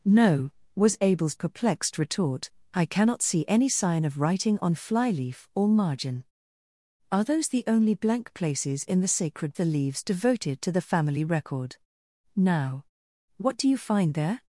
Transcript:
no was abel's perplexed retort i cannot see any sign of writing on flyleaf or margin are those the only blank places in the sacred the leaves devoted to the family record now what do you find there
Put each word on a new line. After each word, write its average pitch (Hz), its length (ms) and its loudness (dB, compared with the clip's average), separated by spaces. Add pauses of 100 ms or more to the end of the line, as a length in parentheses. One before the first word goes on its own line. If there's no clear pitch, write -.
no 196 460 4 (260)
was 208 240 2
abel's 165 360 2
perplexed - 640 -4
retort 147 500 -2 (220)
i 175 140 0
cannot 220 360 0
see 160 260 0
any 233 200 2
sign 165 380 0
of 143 120 -4
writing 185 420 0
on 175 140 0
flyleaf 175 800 -4
or 202 140 2
margin 143 560 0 (880)
are 196 120 2
those 302 260 0
the 247 180 -2
only 220 260 4
blank 220 380 -2
places 139 520 -2
in 185 180 2
the 185 100 -2
sacred 156 440 -4
the 180 100 -2
leaves 143 400 -2
devoted 190 560 -2
to 180 100 -4
the 175 100 0
family 151 440 0
record 143 520 -4 (600)
now 147 480 0 (540)
what 247 180 -2
do 277 100 -2
you 269 100 2
find 196 360 0
there 160 280 -2 (180)